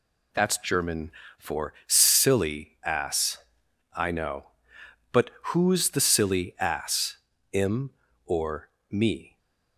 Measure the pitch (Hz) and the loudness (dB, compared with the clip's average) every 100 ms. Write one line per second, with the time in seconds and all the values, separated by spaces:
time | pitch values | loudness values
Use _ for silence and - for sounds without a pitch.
0 | _ _ _ - 104 - - 92 85 82 | _ _ _ -2 0 -2 0 -2 0 -4
1 | 78 - - - - 76 73 - - - | -8 -14 -20 -20 -6 -4 -4 -10 0 4
2 | - - 135 127 80 76 76 _ - 76 | 4 6 4 4 2 -4 -12 _ -4 -4
3 | 69 - - - _ _ _ _ _ - | -2 -2 -2 -4 _ _ _ _ _ -4
4 | 87 85 78 69 - _ _ - - _ | -2 -2 -4 -8 -12 _ _ -20 -20 _
5 | _ 123 - - - 170 180 185 - 143 | _ 0 0 -6 -4 2 2 2 0 0
6 | - - 101 95 87 - 92 78 - - | 2 2 2 0 -2 -4 -4 -4 -4 -4
7 | - - _ _ _ 98 98 113 135 _ | -4 -8 _ _ _ 0 0 -2 -6 _
8 | _ _ - 85 80 76 - _ _ 101 | _ _ -4 -2 -2 -6 -10 _ _ 0
9 | 110 82 - _ _ _ _ | 0 -2 -10 _ _ _ _